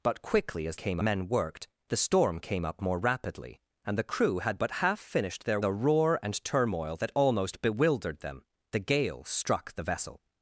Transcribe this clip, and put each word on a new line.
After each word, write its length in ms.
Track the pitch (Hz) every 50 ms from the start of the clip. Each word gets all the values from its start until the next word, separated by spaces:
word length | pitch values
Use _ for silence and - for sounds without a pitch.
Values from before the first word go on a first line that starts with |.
| _
But 180 | 120 110 -
quickly 460 | - - - 214 - - - 85 78
as 100 | 80 82
came 260 | - - 104 90 85 101
men 240 | 110 104 95 92
worked, 400 | 92 120 113 87 80 - - - _ _ _ _ _
the 60 | 120
storm 440 | - - - 185 190 160 101 82 85
came 260 | - - 104 92 85
up 160 | 80 - -
more 180 | 98 92 92 87
rapidly, 600 | 95 123 127 127 - 101 - - 62 62 57 _ _ _ _ _ _
and 120 | - 104
the 120 | 101 - -
crew 300 | - - 240 160 95 90
had 180 | 95 113 104
but 220 | - 110 117 - -
half 200 | 180 180 208 -
finished 440 | - - - 156 104 90 - - -
their 160 | 117 107 104 104
a 80 | 98
roar 460 | 98 104 120 147 156 156 160 160 165 -
and 200 | - 104 101 - _
turmoil 520 | - - 135 123 117 92 82 78 78 82
that 140 | - 113 - _
almost 460 | 143 139 135 120 104 95 95 - -
bewildered 600 | - 117 107 110 151 165 147 107 - 87 76 -
them, 240 | - 73 69 65 _ _ _ _ _ _
the 80 | - 107
gale 460 | 95 - 139 147 139 92 69 62 -
struck 500 | - - - - - 113 87 - - -
the 80 | -
vessel. 400 | 82 - 87 - - - - - _ _ _ _